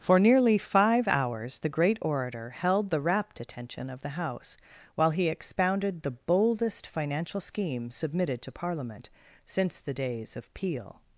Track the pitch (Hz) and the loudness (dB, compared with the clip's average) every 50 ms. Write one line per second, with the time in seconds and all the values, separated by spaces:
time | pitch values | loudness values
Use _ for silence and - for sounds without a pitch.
0 | - - 185 185 196 226 254 269 254 233 214 202 - - - 196 202 220 226 247 | 6 6 6 8 8 8 6 6 6 4 4 2 0 2 2 4 4 6 4 2
1 | 233 208 - 143 131 120 120 110 113 127 - - - 151 143 156 165 196 226 - | 2 2 2 2 2 0 -2 -6 -4 -4 -4 -2 -4 -4 0 2 2 2 2 0
2 | - 160 147 135 127 123 120 117 113 120 - - - 180 185 208 208 190 175 147 | -2 -2 0 0 -2 -4 -6 -8 -10 -10 -8 -2 0 2 2 2 2 0 -2 0
3 | 139 165 180 - - _ _ - 117 - - 123 123 120 - - 127 131 131 127 | 0 0 0 0 -2 _ _ -12 -10 -10 -8 -10 -10 -10 -8 -8 -8 -8 -8 -8
4 | - 147 139 170 170 143 120 - - - - - _ - - - - _ _ - | -8 -8 -6 -4 -4 -4 -6 -6 -8 -10 -10 -10 _ -20 -20 -20 -20 _ _ 2
5 | 156 165 156 180 180 160 160 _ - - - - 185 185 196 196 196 202 180 165 | 2 2 2 2 0 0 0 _ -4 -4 0 2 2 2 2 0 -2 -2 -4 -4
6 | - 147 123 - _ - 175 190 214 233 233 214 233 226 - - - - - 165 | -6 -6 -6 -6 _ 2 4 4 6 4 2 2 0 -2 -2 -4 -6 -4 -4 -4
7 | 151 143 143 151 170 - - 202 - - - 214 196 165 131 120 117 120 - - | -2 -2 -2 -2 -4 -4 -4 -2 -4 -2 -2 -2 -2 -2 -2 -4 -4 -2 -2 0
8 | - 147 147 180 180 156 127 120 - - - - - 175 175 156 131 117 107 101 | 0 0 0 0 0 0 0 -4 -6 -12 -10 -6 -6 -4 -4 -4 -4 -6 -8 -10
9 | - - _ _ _ - - _ _ - - 190 190 180 - - - 147 135 135 | -14 -18 _ _ _ -20 -20 _ _ -2 0 0 0 0 0 -4 -4 -6 -4 -2
10 | 135 127 120 113 110 - - 123 - _ _ - - 185 156 123 101 98 - - | -2 -2 -4 -4 -6 -6 -8 -8 -10 _ _ -6 -4 -4 -4 -4 -8 -12 -18 -20
11 | _ _ _ | _ _ _